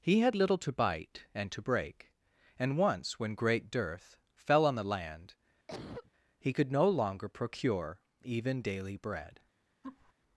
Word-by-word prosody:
He 195 +6 +6
had 255 -1 +5
little 195 -1 +4
to 165 -5 -4
bite 90 -10 -2
and 100 -1 -4
to - - -8
break, - - -2 0.5
and 135 +4 0
once 200 +2 +2
when 110 -2 -3
great 115 0 +1
dearth - - -5 0.2
fell 150 +1 +5
on 140 -4 +4
the 105 - -3
land, 90 -3 -6 1.0
he 135 - -1
could 140 -2 +1
no 145 +7 +5
longer 100 - +1
procure - - -3 0.2
even 125 +1 -2
daily 95 -2 -5
bread. - - -9
120 Hz, 145 wpm, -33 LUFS, 100-150 Hz, 1.0 s, He